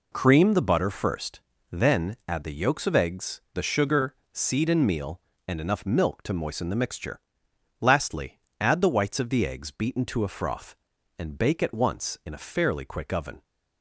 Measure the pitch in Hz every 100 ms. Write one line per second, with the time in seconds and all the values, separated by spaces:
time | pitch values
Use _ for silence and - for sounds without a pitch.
0 | _ - 127 139 202 190 101 82 95 -
1 | 92 52 - - _ _ _ 85 127 113
2 | 82 113 - 82 73 73 101 151 190 151
3 | 87 90 - - _ 90 - - 143 147
4 | 135 _ _ - - 131 156 170 123 80
5 | 69 85 _ _ - 82 82 101 95 139
6 | 147 - - 92 78 - 87 107 123 -
7 | - - _ _ _ _ _ _ 117 143
8 | - 78 69 _ _ _ 110 165 185 117
9 | 101 - 120 127 76 65 73 - 110 127
10 | 120 117 101 - 76 58 - - _ _
11 | _ - 80 71 120 165 - 107 117 -
12 | - - - 76 - - 165 76 67 -
13 | 73 90 69 55 _ _ _ _